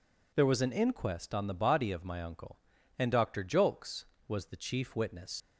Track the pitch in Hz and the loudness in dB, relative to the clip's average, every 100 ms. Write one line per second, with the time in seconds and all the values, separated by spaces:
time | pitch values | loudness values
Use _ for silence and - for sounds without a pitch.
0 | _ _ _ - 139 131 127 123 240 247 | _ _ _ 4 4 4 2 2 0 2
1 | 107 85 - 104 101 90 110 151 113 87 | -4 -4 -4 -4 -4 0 2 4 2 -2
2 | 92 87 85 80 - - _ _ _ - | -4 -6 -6 -10 -14 -18 _ _ _ -2
3 | 127 120 110 - 92 165 190 - - - | 2 2 2 -2 0 4 4 2 -14 -14
4 | - _ - 104 - - - 127 127 113 | -16 _ -6 -6 -6 -12 -6 -6 -4 -4
5 | 110 90 90 - _ | -4 -6 -12 -14 _